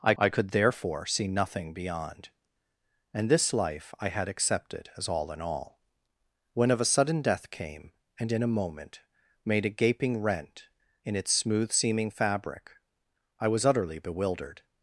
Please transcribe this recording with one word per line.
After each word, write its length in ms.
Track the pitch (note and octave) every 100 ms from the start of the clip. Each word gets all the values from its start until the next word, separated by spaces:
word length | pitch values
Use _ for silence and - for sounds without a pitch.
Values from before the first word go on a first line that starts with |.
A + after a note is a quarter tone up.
I 120 | A2 G#2
I 120 | G#2
could 200 | - G2
therefore 560 | G#2 A2 - F2+ D2+ F2
see 220 | - G2
nothing 460 | F#2+ F#2+ G2+ E2
beyond, 560 | E2 F2+ E2 D2+ D2+ - _ _ _ _ _ _ _ _
and 180 | G#2+ A2
this 220 | D#3+ -
life 420 | A#2+ E2+ D2+ - -
I 80 | G2+
had 220 | G#2 F#2+
accepted 600 | F#2+ - F#2 _ - - -
as 120 | -
all 220 | E2 D2+
in 120 | D#2
all. 380 | E2+ D2+ - _ _ _ _ _ _ _ _
When 160 | - A#2+
of 100 | A#2
a 60 | A#2+
sudden 340 | - C#3+ E3
death 300 | B2 - -
came 420 | - E2 D2+ D2+ _ _ -
and 140 | A2+
in 100 | A2+
a 160 | A#2 A2
moment 440 | F2+ D2+ D2+ - _ _ _ _
made 220 | A2 G#2+ G#2
a 40 |
gaping 520 | G#2 A#2 A#2+ C3 A#2
rent 460 | G#2 F2 D2 - - _ _ _
in 120 | - G2+
its 160 | -
smooth 380 | - A2+ G#2+ A2
seeming 400 | - A#2 A2 A2
fabric, 680 | - G#2+ G2+ D2+ C#2 - - _ _ _ _ _ _
I 80 | A2
was 180 | A2
utterly 320 | C3 B2+ F2 D#2+
bewildered. 680 | F2 E2+ G2 E2+ C#2+ - _ _